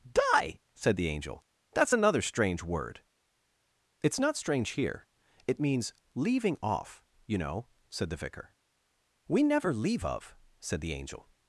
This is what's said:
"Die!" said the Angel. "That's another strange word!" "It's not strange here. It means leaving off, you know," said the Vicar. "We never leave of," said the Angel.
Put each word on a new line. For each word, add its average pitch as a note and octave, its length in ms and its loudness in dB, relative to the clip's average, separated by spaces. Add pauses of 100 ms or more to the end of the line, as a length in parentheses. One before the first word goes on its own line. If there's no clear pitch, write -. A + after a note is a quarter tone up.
(100)
"Die!" B4+ 480 2 (160)
said A2 200 2
the F2+ 120 0
Angel. C#2+ 360 -6 (300)
"That's - 200 4
another G#3+ 300 4
strange F#2 420 0
word!" D#2+ 380 -6 (1000)
"It's D3+ 180 2
not D4 180 2
strange C3 340 0
here. - 360 -4 (400)
It - 120 0
means C3+ 340 0 (220)
leaving G#3+ 460 0
off, - 420 -4 (220)
you G#2 120 0
know," E2+ 300 -4 (220)
said F2 200 -4
the D#2+ 60 -4
Vicar. - 400 -12 (720)
"We A3+ 160 4
never D4 300 2
leave D#3 300 -2
of," B1+ 320 -6 (240)
said E2 220 -4
the E2 120 -4
Angel. - 360 -10 (180)